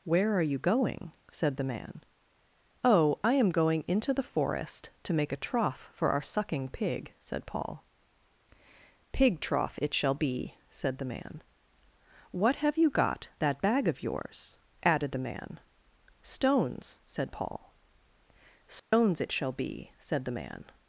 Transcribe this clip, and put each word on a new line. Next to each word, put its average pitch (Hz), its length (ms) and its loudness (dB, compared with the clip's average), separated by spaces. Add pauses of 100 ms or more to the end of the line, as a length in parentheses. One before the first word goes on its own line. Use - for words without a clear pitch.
"Where 190 320 2
are 165 140 4
you 139 80 0
going?" 185 540 0 (200)
said 143 260 0
the 139 60 -2
man. - 400 -6 (800)
"Oh, 165 400 6
I 233 100 2
am 247 180 6
going 160 360 2
into 220 280 0
the 262 80 0
forest - 640 -4 (140)
to - 100 -2
make 151 180 2
a 147 60 -4
trough - 560 -2
for - 160 0
our 143 140 0
sucking 139 460 -4
pig," - 500 -4
said - 260 -6
Paul. - 400 -8 (1300)
"Pig 226 280 4
trough - 400 -2
it 147 140 -2
shall 139 220 0
be," 127 400 -4 (160)
said - 260 -4
the 131 80 -6
man. 127 380 -10 (880)
"What 202 260 2
have 302 200 0
you 320 120 6
got 120 480 0
that 143 260 0
bag 233 260 2
of 143 140 -2
yours?" - 580 -6 (240)
added 147 280 2
the 139 60 -4
man. - 420 -8 (600)
"Stones," - 840 0
said - 280 -6
Paul. - 420 -8 (960)
"Stones 220 520 2
it - 120 -4
shall 131 200 -2
be," - 460 -8
said 139 260 -2
the 123 160 -4
man. 50 240 -12 (240)